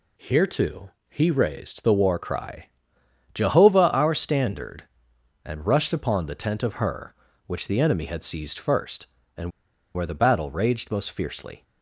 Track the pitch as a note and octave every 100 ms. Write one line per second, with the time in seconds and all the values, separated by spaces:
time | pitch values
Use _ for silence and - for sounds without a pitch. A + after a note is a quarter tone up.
0 | _ _ - C3 F#3+ - E2+ D#2 F#2+ _
1 | _ - E3+ C3+ F2 C#2+ - - A#2 G2+
2 | F#2+ F2 - C2+ - - - _ _ _
3 | _ _ _ - G2 D#3+ G3+ F#3+ F3 B2+
4 | D#3 D#3 - C#3+ A#2+ E2 A1+ G1+ - _
5 | _ _ _ _ - D#2 E2 C#3+ - D#3
6 | - G2+ D#2 D2 A2 G#2+ A#2 - G2+ -
7 | - _ _ _ - F2 - G#2 D#3 F#2+
8 | D2+ E2+ - D#2+ D2+ - - B2+ - -
9 | - _ _ - F2 - _ _ _ F2+
10 | E2+ D#2 B2 G#2 D2 E2+ A2+ A#2+ - G#2
11 | - - D#2 - - - _ _